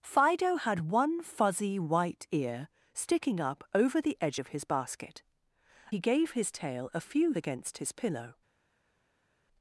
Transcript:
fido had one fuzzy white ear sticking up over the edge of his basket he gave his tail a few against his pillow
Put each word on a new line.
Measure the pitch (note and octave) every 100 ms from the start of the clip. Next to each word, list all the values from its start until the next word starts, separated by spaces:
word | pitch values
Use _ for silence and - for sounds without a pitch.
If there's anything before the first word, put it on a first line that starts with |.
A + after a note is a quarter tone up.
fido | - - C#4+ E4+ F#4 F4
had | A#3 F#3+ D#3+
one | A3 C#4+ E4+
fuzzy | E4 - G3+ F3+ G#3 G3
white | D#3+ E3 F3 - -
ear | D#3+ B2 A#2+ - _ _
sticking | - - E4+ - F#3
up | C#3 C#3+ -
over | F#3+ C4 D#4+
the | G#3+ -
edge | D#3 C3+
of | C3
his | D3
basket | - C#3 B2 - - - _ _ _ _ _ - -
he | G3+
gave | A3+ C4+ E4
his | B3 G3+
tail | - D3+ B2+ C3
a | E3
few | - D4 E4+ G3+
against | - C3 - -
his | C#3+
pillow | - A#3 C3 A#2+ - _ _ _ _ _ _ _ _ _ _ _ _